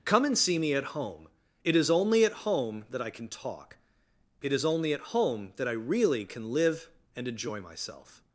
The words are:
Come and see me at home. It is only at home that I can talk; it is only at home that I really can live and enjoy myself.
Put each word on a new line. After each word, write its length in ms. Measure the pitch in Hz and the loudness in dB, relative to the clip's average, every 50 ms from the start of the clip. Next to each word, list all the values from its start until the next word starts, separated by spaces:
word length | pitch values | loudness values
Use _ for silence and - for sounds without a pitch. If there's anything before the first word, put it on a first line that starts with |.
| _ | _
Come 220 | - 202 233 277 | 4 4 4 4
and 120 | 294 254 | 4 2
see 200 | - - 185 175 | 2 2 2 2
me 160 | 165 160 151 139 | 2 2 2 2
at 220 | 139 135 - - | 0 0 -2 -4
home. 320 | 156 131 104 85 78 80 - _ _ _ _ _ _ _ | -4 -4 -4 -6 -12 -18 -20 _ _ _ _ _ _ _
It 100 | 170 165 | 2 4
is 160 | 165 151 131 | 4 4 6
only 340 | 165 175 196 214 220 226 220 | 4 4 4 4 6 6 4
at 200 | 208 214 - - | 4 2 -4 -2
home 400 | 214 202 147 123 113 107 107 107 - | 0 0 0 0 -2 -6 -10 -10 -8
that 120 | 131 123 | -8 -6
I 80 | 117 113 | -6 -6
can 180 | - - 117 113 | -8 -10 -12 -12
talk; 500 | - - - 127 92 76 71 _ - _ _ _ _ _ _ _ _ _ _ _ _ _ | -12 -8 -8 -8 -8 -8 -14 _ -20 _ _ _ _ _ _ _ _ _ _ _ _ _
it 100 | - 135 | -2 -2
is 120 | 139 131 131 | 0 2 2
only 280 | 160 160 165 160 156 | 2 2 2 0 0
at 200 | 147 - - - | -2 -2 -4 -2
home 400 | - 233 226 151 120 107 101 95 - | 0 2 2 2 0 -2 -6 -10 -8
that 120 | - 131 120 | -6 -4 -2
I 160 | 117 113 110 | -2 -4 -2
really 420 | 127 185 240 233 180 135 113 101 | 0 2 4 4 4 4 2 -2
can 260 | - - 123 110 110 | -6 -10 -10 -8 -2
live 380 | 123 151 165 165 160 156 - - _ _ _ _ _ | 0 2 2 2 2 0 -10 -18 _ _ _ _ _
and 100 | 127 123 | -8 -6
enjoy 360 | 127 117 107 - 117 107 104 | -6 -6 -6 -6 -6 -6 -8
myself. 600 | 90 82 82 - - - 78 67 65 - - - _ _ | -10 -12 -12 -12 -12 -12 -12 -16 -20 -20 -20 -20 _ _